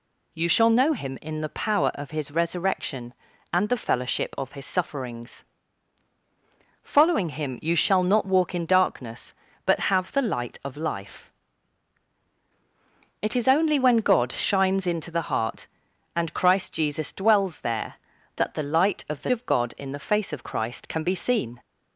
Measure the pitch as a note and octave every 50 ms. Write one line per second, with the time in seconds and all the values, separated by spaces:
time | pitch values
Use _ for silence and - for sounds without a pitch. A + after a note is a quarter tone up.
0 | _ _ _ _ _ _ _ D#3+ E3 E3+ - - A3+ A3+ A3+ A#3 C4 D#4+ D4+ F3+
1 | C#3 C3 C3+ C3+ - D#3 D3+ D3+ D#3 D3+ _ - - A3 G#3+ G3 D3 C3+ - -
2 | C#3+ - D#3 D#3 C#3+ - D3 E3 E3+ E3 - F3 E3+ F#3+ - - - - - B2+
3 | A#2+ A#2+ - _ _ _ _ _ _ _ - F3 G#3 G3+ - - - - C3+ B2
4 | B2+ B2 - - C#3 - - - C3+ - - C#3 C3+ - - F#3 E3+ - - C#3+
5 | C3 B2 A#2 A#2 A#2 - - - - _ _ _ _ _ _ _ _ _ _ _
6 | _ _ _ _ _ _ _ _ _ _ _ _ _ _ _ _ _ - - C#4+
7 | D#4 E4+ E4+ A#3 F3+ D#3 C3 D3+ D3+ C3 B2+ - - D#3+ E3+ E3 - - G3 F#3
8 | F3+ F3+ G3 A3 - F#3+ F#3+ F#3 F3+ - - F3 E3+ - F#3 F#3 F#3 - - -
9 | C3 A2+ A2+ - - - - _ _ _ _ _ _ - F#3+ - - - G3+ F#3
10 | F#3 - - C#4 C4+ G#3+ D3+ B2 B2 - - - - C#3 B2+ D3 D#3+ D#3 A#2+ G2
11 | G2 - - - - _ _ _ _ _ _ _ _ _ _ _ _ _ _ _
12 | _ _ _ _ _ _ _ _ _ _ _ _ _ _ _ _ _ _ _ _
13 | _ _ _ _ - G#3+ - B3 A3 C4 C4+ D#4 E4 D4+ D4+ C#4 B3 B3+ A#3+ A3+
14 | - - F#3+ C3+ A#2+ B2+ - - - - G#3 F#3+ F#3+ F#3+ F#3+ G3 F#3 F3+ E3+ E3
15 | D3+ E3 D#3 E3+ D#3 - C#3+ A#2+ A2+ A2 - - - _ _ _ _ _ _ _
16 | _ _ _ F3 E3+ D#3+ _ - - F3+ F#3 F#3+ - - - - D#3 D3 C#3+ -
17 | D3+ - - - F#3 A3 G#3+ G3+ G3 F#3 - - - A#2+ A#2 A2 - - - _
18 | _ _ _ _ _ _ _ - - - - - C#3+ C#3+ D3+ E3 F3+ G#3 - -
19 | - - D3+ - - C#3+ B3 A3 _ - C#3+ B2 A#2+ A#2 - - C#3+ C3+ C3+ C#3
20 | - - G#3 G#3+ G#3 - - B2+ - - - A#2+ A2 A#2+ A#2+ - - _ - D#3+
21 | D#3 E3+ F#3+ - - - B3 A3 C3 A2+ A#2+ B2 _ _ _ _ _ _ _